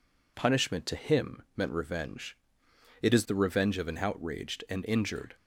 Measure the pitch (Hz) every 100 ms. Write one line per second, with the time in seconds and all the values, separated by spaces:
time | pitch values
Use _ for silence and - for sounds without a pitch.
0 | _ _ _ - 123 135 - 90 - -
1 | - 151 - - _ - 87 80 80 85
2 | 67 50 - - _ _ _ _ - -
3 | 110 117 - 98 95 98 98 92 80 87
4 | 98 - 82 50 - - - 92 - 113
5 | 101 82 - -